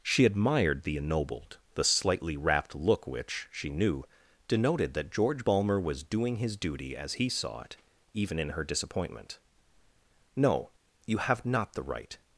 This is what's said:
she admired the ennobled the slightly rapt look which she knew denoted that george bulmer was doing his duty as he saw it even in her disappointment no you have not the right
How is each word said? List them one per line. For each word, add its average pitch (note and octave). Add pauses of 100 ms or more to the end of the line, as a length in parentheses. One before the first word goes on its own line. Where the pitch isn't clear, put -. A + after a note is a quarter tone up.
she -
admired G2+
the D2
ennobled D2 (180)
the -
slightly E2
rapt D2
look E2
which -
she -
knew D#2+ (420)
denoted A2+
that D2+
george B2
bulmer G2+
was C#2+
doing A2+
his G#2+
duty C2+
as C#2+
he B2+
saw A2+
it - (380)
even G2+
in D2
her D#2
disappointment - (1000)
no B2+ (360)
you A2
have -
not B2
the D2
right B1+ (180)